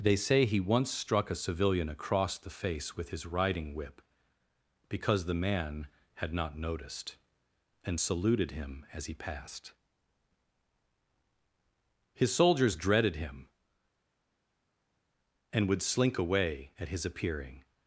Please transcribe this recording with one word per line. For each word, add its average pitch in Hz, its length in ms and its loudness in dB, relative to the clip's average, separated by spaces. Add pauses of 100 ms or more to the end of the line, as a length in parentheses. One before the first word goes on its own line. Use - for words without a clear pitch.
They 101 140 6
say 135 300 4
he 104 140 2
once 113 300 2
struck - 400 0
a 90 60 -2
civilian 90 520 0
across 92 520 0
the - 100 -14
face 85 480 -6
with 85 120 -8
his 85 180 -8
riding 85 480 0
whip 73 260 -10 (880)
because 101 360 0
the 87 100 0
man 85 500 -2 (300)
had 82 180 -6
not 78 240 -4
noticed - 600 -8 (680)
and 87 180 -4
saluted 92 540 0
him 69 400 -10
as 78 140 -8
he 80 80 -8
passed. - 580 -12 (2500)
His - 180 2
soldiers 135 440 4
dreaded 101 400 4
him, 67 320 -10 (2000)
and 104 140 4
would 95 140 2
slink 127 340 2
away 85 600 0
at 82 100 -6
his 87 160 -4
appearing. 71 600 -6 (220)